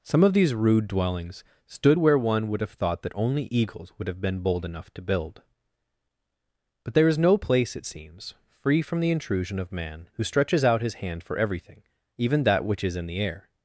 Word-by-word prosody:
Some 155 +4 +4
of 200 -1 +6
these 180 -10 +4
rude 110 -1 +3
dwellings 90 -2 -4 0.2
stood 145 +4 +4
where 155 -4 +5
one 110 -3 0
would 105 0 -4
have 105 -1 -4
thought 85 -5 -3
that - - -6
only 130 +7 -1
eagles 115 -5 -3
would - - -7
have 90 0 -6
been 95 -2 -2
bold 90 -1 -2
enough 85 -2 -11
to - - -13
build; 90 -4 -4 1.4
but - - -10
there 155 +1 +7
is 160 -1 +1
no 180 +5 +6
place, 125 - 0
it - - -11
seems, 80 +3 -12
free 150 +4 0
from 170 +1 -4
the 165 0 +1
intrusion 100 - -2
of 95 -1 -6
Man, 80 -1 -9
who 115 - -4
stretches 140 - +1
out 115 -2 +4
his 115 -3 -3
hand 85 -3 -8
for - - -7
everything, 100 -6 -4 0.4
even 140 +5 +1
that 100 -3 +3
which 105 -2 -3
is 90 -2 -2
in 85 - -6
the 85 +3 -6
air. 100 -5 -4
105 Hz, 210 wpm, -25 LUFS, 90-140 Hz, 1.4 s, there